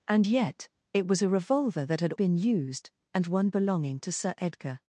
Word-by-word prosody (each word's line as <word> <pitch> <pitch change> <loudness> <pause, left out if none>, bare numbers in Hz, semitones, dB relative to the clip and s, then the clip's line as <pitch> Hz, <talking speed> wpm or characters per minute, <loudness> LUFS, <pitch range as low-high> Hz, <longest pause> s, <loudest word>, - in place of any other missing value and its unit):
"And 210 -1 +5
yet, 230 +2 0 0.2
it 200 -2 +2
was 195 -2 +3
a 200 - +3
revolver 195 - +1
that 160 +3 -1
had 170 -1 0
been 180 0 +2
used, 170 - -1 0.2
and 185 -2 +1
one 190 +3 +2
belonging 185 -9 0
to 180 - -6
Sir 180 +2 -2
Edgar. 145 -7 -6
185 Hz, 190 wpm, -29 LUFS, 160-200 Hz, 0.2 s, And